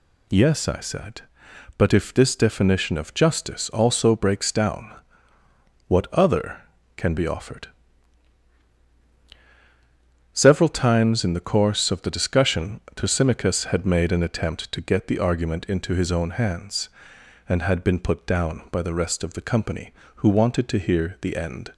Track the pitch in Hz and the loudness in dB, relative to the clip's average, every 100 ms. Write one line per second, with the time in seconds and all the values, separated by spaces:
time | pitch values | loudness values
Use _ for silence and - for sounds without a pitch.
0 | _ _ _ 98 139 151 - - - - | _ _ _ 4 4 2 -4 -6 -10 -12
1 | - - - _ - - - - 104 104 | -12 -18 -20 _ -20 -20 -20 2 4 4
2 | - - 131 - 110 - 95 92 - 80 | 2 2 2 4 0 2 2 2 0 -6
3 | - - 160 - - - - 104 117 - | -6 0 0 0 -8 -10 -8 0 0 2
4 | 113 110 98 98 - - 107 - - - | 2 2 0 0 -2 -2 -2 -4 -14 -20
5 | _ _ _ _ _ _ _ _ _ 90 | _ _ _ _ _ _ _ _ _ 0
6 | - - 185 92 - - _ _ _ - | 2 2 2 2 -4 -14 _ _ _ -4
7 | 92 82 82 71 - - - _ _ _ | -2 -2 -2 -4 -10 -16 -18 _ _ _
8 | _ _ _ _ _ _ _ _ _ _ | _ _ _ _ _ _ _ _ _ _
9 | _ _ _ - _ _ _ _ _ _ | _ _ _ -20 _ _ _ _ _ _
10 | _ _ _ - 135 147 165 - 127 117 | _ _ _ 6 6 6 2 2 2 4
11 | 113 113 92 85 - 107 104 104 - 92 | 4 2 -2 -2 0 2 2 0 -2 -2
12 | 90 - - 135 135 - 87 113 - - | -4 -4 0 2 2 0 -6 -10 -16 -6
13 | 107 - 135 113 98 - - 92 95 87 | -4 2 2 2 0 -2 -2 -2 2 2
14 | 85 87 85 - 82 85 - - - 92 | 2 0 -2 -4 -6 -6 -10 -10 -2 -2
15 | - - 90 85 82 82 - 92 - 90 | 0 -2 0 0 -2 -4 -4 -6 -2 -2
16 | 87 87 85 - 110 87 98 - - - | 0 0 -2 -2 -4 -4 -8 -8 -8 -14
17 | - - - - - 90 90 90 95 90 | -20 -20 -20 -20 -2 -2 0 0 0 0
18 | - 85 - 90 82 78 - 90 87 85 | -2 -4 -2 -2 -2 -6 -6 -4 -2 -2
19 | 82 - 82 92 - 117 - 82 - _ | -2 -4 -6 -8 -2 -2 -2 -8 -10 _
20 | - - 110 101 117 123 120 110 - 87 | -20 0 2 4 2 0 -2 -2 0 0
21 | 82 - 92 82 82 62 - | 0 -6 -6 -6 -8 -10 -14